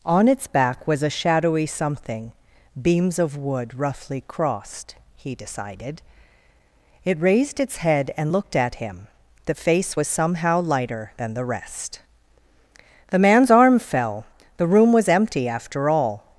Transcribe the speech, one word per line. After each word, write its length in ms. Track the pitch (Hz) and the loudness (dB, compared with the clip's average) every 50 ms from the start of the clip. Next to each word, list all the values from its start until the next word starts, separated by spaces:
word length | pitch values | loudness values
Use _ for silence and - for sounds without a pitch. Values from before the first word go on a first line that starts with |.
| _ | _
On 220 | 170 170 185 214 | 0 2 4 4
its 200 | 254 269 262 - | 4 4 2 -4
back 400 | - - 143 131 123 127 - - | -2 2 2 2 2 0 -4 -2
was 160 | - 156 131 147 | -2 -2 0 0
a 60 | 151 | -4
shadowy 560 | - - - 175 165 160 160 170 160 160 156 | -4 -2 0 2 2 2 2 0 0 0 -2
something 680 | 151 - - 160 147 147 - - - 117 110 113 117 - _ _ _ _ _ _ _ _ 131 | -4 -4 -4 -4 -4 -4 -6 -8 -10 -10 -10 -10 -14 -18 _ _ _ _ _ _ _ _ -4
beams 380 | 120 170 170 170 180 185 165 - | 0 0 2 2 0 0 0 0
of 160 | 170 151 139 | -2 -2 -2
wood 420 | 147 139 139 135 127 120 113 127 | -6 -6 -4 -4 -4 -6 -8 -6
roughly 460 | 123 147 143 135 - - - 139 131 _ | -4 -4 -4 -4 -8 -10 -10 -10 -10 _
crossed, 680 | - - - 165 143 113 101 - - - - - - - - _ _ _ | -12 -6 -4 -2 -2 -2 -4 -8 -14 -18 -16 -18 -18 -20 -20 _ _ _
he 220 | - - 143 123 | -14 -12 -12 -10
decided. 680 | - 104 - - - 101 101 98 95 110 135 160 165 _ - _ _ _ _ _ _ _ _ _ _ _ _ _ _ _ _ _ _ _ | -10 -12 -14 -12 -12 -12 -12 -12 -12 -12 -12 -14 -14 _ -20 _ _ _ _ _ _ _ _ _ _ _ _ _ _ _ _ _ _ _
It 160 | 180 190 151 | -4 -2 2
raised 400 | 165 185 196 233 285 285 - - | 2 2 4 4 2 0 -2 -4
its 180 | 277 - - | -4 -4 -6
head 340 | - 170 165 156 143 135 120 - | -4 0 2 2 2 0 -4 -4
and 180 | - 151 151 | -4 -2 0
looked 220 | 170 196 196 _ - | 0 -2 -2 _ -2
at 220 | 147 123 123 - | -2 -2 -2 -4
him. 320 | - 117 107 92 90 107 - _ _ _ _ _ _ _ | -8 -12 -12 -12 -14 -18 -20 _ _ _ _ _ _ _
The 100 | - 151 | -6 -6
face 420 | - - 175 165 180 190 - - | -2 0 0 2 2 0 -2 -4
was 120 | 156 151 | -4 -4
somehow 520 | - - - 160 165 180 160 170 170 165 175 | -4 -2 -2 -2 -2 -2 -2 0 0 0 0
lighter 540 | 175 160 143 131 123 117 117 110 107 - _ | 0 0 -2 -2 -2 -4 -8 -10 -10 -14 _
than 180 | - 120 110 110 | -10 -8 -8 -6
the 100 | 123 127 | -6 -6
rest. 540 | 123 117 95 - - - - - - - - _ _ _ _ _ _ _ _ _ _ _ _ _ _ _ - _ _ _ _ _ _ | -6 -6 -8 -8 -14 -14 -14 -14 -14 -16 -18 _ _ _ _ _ _ _ _ _ _ _ _ _ _ _ -20 _ _ _ _ _ _
The 100 | - 185 | 0 4
man's 320 | 196 196 214 240 262 254 | 4 6 6 6 6 8
arm 280 | 226 233 254 262 254 226 | 8 8 8 6 6 2
fell. 460 | - - - 131 120 110 104 107 107 - _ _ _ _ _ | 0 -2 -2 -2 -2 -2 -6 -10 -14 -18 _ _ _ _ _
The 100 | - 175 | -2 0
room 260 | 170 190 214 226 233 233 | 4 6 6 6 6 6
was 140 | 226 202 | 4 4
empty 400 | 190 170 190 220 214 - 147 123 | 4 4 2 2 0 0 -4 -2
after 420 | 120 117 120 - - - 139 139 147 | -2 -4 -6 -10 -8 -6 -2 0 0
all. 360 | 156 156 135 113 104 107 _ _ _ | 2 2 0 -2 -4 -8 _ _ _